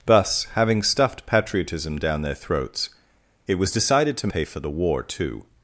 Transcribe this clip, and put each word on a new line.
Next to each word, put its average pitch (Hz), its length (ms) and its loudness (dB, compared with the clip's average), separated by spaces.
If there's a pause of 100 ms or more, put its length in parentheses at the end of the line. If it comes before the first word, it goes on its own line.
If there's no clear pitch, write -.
Thus, - 480 4
having 110 300 2
stuffed - 420 0
patriotism 82 720 0
down 76 240 -2
their 73 140 -2
throats, - 540 -4 (580)
it 98 80 2
was 92 160 0
decided 139 460 2
to - 120 -4
pay 80 160 -2
for - 160 -10
the 76 100 -6
war, 78 320 0
too. 57 420 -6 (180)